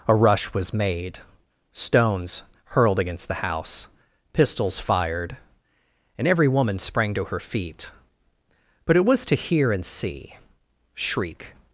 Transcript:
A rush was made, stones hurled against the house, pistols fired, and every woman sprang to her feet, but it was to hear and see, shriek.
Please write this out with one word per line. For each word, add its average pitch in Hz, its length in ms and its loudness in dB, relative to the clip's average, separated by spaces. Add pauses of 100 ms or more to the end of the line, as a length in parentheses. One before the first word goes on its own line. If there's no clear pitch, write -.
A 110 80 6
rush 107 380 2
was 92 200 -2
made, 92 460 -4 (520)
stones 104 720 0 (220)
hurled 107 340 2
against 87 280 -4
the 92 80 -4
house, - 520 -4 (440)
pistols 117 460 0
fired, 85 580 -2 (800)
and 120 80 -2
every 165 220 4
woman 127 300 0
sprang 104 360 -2
to 95 120 -4
her 90 140 -6
feet, - 500 -8 (960)
but 165 100 4
it 185 100 4
was 254 200 4
to 143 100 2
hear 143 360 0
and 92 120 -2
see, - 500 -4 (600)
shriek. - 600 -6 (200)